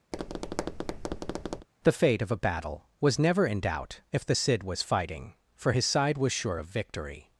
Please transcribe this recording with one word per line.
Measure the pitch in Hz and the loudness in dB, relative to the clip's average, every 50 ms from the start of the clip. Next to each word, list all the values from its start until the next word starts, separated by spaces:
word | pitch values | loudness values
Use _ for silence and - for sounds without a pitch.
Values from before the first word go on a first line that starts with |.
| _ _ - - - - - - - - - - - - - - - - - - - - - - - - - - - - - - - _ _ _ _ | _ _ -8 -8 -8 -8 -8 -8 -6 -4 -4 -4 -4 -4 -8 -6 -8 -8 -8 -8 -6 -8 -6 -6 -6 -8 -8 -6 -8 -8 -10 -10 -12 _ _ _ _
The | 120 - - | 4 6 6
fate | 175 147 117 101 | 4 4 4 4
of | 113 90 | 2 0
a | 117 | 0
battle | 98 - 101 85 87 - 78 73 76 _ _ _ _ | 0 0 0 0 0 -4 -6 -8 -10 _ _ _ _
was | - 147 117 - | 2 4 4 6
never | 151 165 175 196 185 | 4 4 6 4 2
in | 135 104 98 | 2 2 0
doubt | 90 95 80 71 65 - - - _ _ - | 0 0 -2 -2 -6 -10 -14 -18 _ _ -4
if | 139 - | -4 0
the | - 131 | 0 0
Cid | - - - 127 101 | 0 2 2 0 0
was | 92 95 87 - | 0 -4 -4 -4
fighting; | - - - 98 87 78 78 69 62 110 - _ _ _ _ | -2 0 0 0 0 -2 -6 -10 -10 -14 -16 _ _ _ _
for | _ - 135 | _ 0 2
his | 120 127 117 | 2 2 2
side | - - 147 139 147 147 | 2 2 2 2 2 2
was | 139 135 127 | 2 0 0
sure | - - - 110 87 | 0 -2 -2 -2 -4
of | 80 78 85 | -4 -6 -4
victory. | - 117 104 _ - 92 78 71 71 76 - _ _ | -4 -6 -4 _ -8 -10 -8 -8 -12 -14 -16 _ _